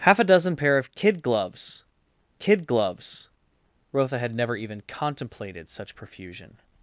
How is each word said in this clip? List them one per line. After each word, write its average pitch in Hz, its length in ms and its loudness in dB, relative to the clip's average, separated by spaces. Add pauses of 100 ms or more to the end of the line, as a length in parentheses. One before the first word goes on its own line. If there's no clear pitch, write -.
Half 196 160 6
a 233 60 2
dozen 180 320 4
pair 139 240 2
of - 160 -6
kid 196 260 2
gloves 104 640 -2 (560)
kid 190 260 2
gloves! 104 640 -2 (640)
Rotha 135 260 0
had 120 160 -4
never 117 220 0
even 104 320 -10
contemplated 104 840 -8
such - 260 -12
profusion. 92 640 -16 (260)